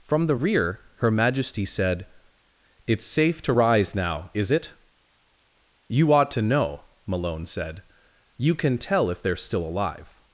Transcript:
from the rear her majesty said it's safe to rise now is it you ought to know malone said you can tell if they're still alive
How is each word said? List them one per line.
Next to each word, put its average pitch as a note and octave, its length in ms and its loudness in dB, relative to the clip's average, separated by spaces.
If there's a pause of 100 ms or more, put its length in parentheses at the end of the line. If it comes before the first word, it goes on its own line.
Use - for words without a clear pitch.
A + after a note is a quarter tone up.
from D#3+ 260 0
the D3+ 80 2
rear B2 480 0 (160)
her A#2 140 2
majesty A2+ 540 0
said F#2 420 -2 (800)
it's A2 180 0
safe D#3+ 380 0
to C#3 100 -2
rise A2+ 460 4
now F2 400 -4
is G#2 160 -2
it D#3+ 220 -2 (1160)
you D3 240 4
ought C#3+ 200 4
to A#2 100 -2
know G#2+ 420 0 (220)
malone F2 400 -4
said E2 360 -8 (540)
you D3+ 180 2
can C#3 220 0
tell C#3+ 320 0
if F2 140 -6
they're F2+ 140 0
still F2+ 280 -4
alive E2 560 -8 (120)